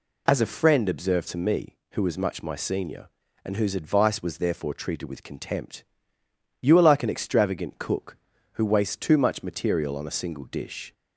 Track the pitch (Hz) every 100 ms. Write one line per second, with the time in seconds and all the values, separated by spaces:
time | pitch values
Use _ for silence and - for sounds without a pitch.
0 | _ _ - 135 107 - 160 143 98 80
1 | 92 90 - 87 95 90 - _ _ -
2 | 92 82 95 - 82 73 - 98 87 50
3 | - _ _ _ - 98 104 95 76 101
4 | 107 107 87 78 87 82 76 71 - 80
5 | 73 67 - 71 - 87 65 - _ _
6 | _ _ _ _ _ _ 123 170 165 143
7 | 113 - - 120 101 90 87 _ - 101
8 | - - _ _ _ - 107 104 101 -
9 | - 151 127 - 92 - 113 87 71 69
10 | 76 - 90 73 65 76 65 - - _
11 | _